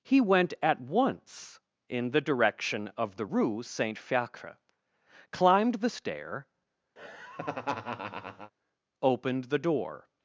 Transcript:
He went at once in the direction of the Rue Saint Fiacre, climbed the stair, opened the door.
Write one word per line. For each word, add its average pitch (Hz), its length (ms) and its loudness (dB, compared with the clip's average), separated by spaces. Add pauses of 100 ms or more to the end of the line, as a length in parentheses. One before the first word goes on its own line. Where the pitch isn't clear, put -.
He 269 180 6
went 185 400 4
at 156 180 2
once 147 800 -4 (280)
in 123 240 -4
the 151 80 4
direction 117 760 0
of 110 200 -4
the 113 100 -4
Rue 123 400 0
Saint 110 340 -4
Fiacre, - 600 -4 (720)
climbed 196 440 6
the 214 140 -2
stair, 85 600 -8 (2500)
opened 131 440 0
the 143 120 -2
door. 123 500 -2 (160)